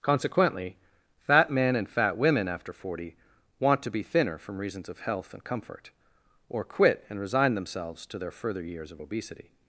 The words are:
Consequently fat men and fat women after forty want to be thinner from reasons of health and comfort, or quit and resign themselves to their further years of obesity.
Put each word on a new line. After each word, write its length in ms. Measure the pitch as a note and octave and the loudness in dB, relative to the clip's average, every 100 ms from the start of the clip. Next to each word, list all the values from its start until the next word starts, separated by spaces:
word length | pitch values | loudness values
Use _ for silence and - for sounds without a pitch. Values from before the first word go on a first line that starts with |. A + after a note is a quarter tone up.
Consequently 760 | - C#3+ C#3 - F#3 F2+ F#2 - _ _ _ _ | 4 2 2 4 2 2 -8 -10 _ _ _ _
fat 300 | - D3 E3 | 6 6 6
men 240 | C3+ B2+ | 2 2
and 120 | B2 G2 | 2 0
fat 280 | - G#2 F#2 | 0 0 2
women 300 | D3 C3+ F#2 | 2 2 0
after 260 | F2 - | -4 -8
forty 420 | - F#2+ E2 E2+ _ _ _ _ _ | -10 -8 -8 -8 _ _ _ _ _
want 240 | C3+ C#3 | 2 2
to 80 | A#2+ | 0
be 100 | G#2+ | -6
thinner 360 | F#2+ E3 A#2+ D#2+ | 0 0 0 -4
from 200 | - G2 | -10 -8
reasons 320 | G2+ F#2+ F2+ | -8 -8 -12
of 120 | F2 | -8
health 320 | - G2 - | -6 -6 -8
and 100 | - | -16
comfort, 480 | - A#2+ - - - _ _ _ _ _ _ | -8 -8 -8 -16 -18 _ _ _ _ _ _
or 140 | A2+ | -8
quit 420 | - - F#3 - - | -6 4 4 4 -6
and 100 | G#2 | -8
resign 340 | G2 C3 C3+ | -2 2 4
themselves 520 | G#2 F2+ F#2+ E2+ E2 - | 2 -4 -8 -8 -12 -12
to 100 | G2 | -8
their 140 | F2+ | -8
further 320 | - A2+ F#2+ | -6 -6 -6
years 280 | E2+ E2+ D2+ | -8 -10 -12
of 100 | D#2 | -14
obesity. 520 | D2+ A2 - - - _ | -8 -8 -8 -16 -18 _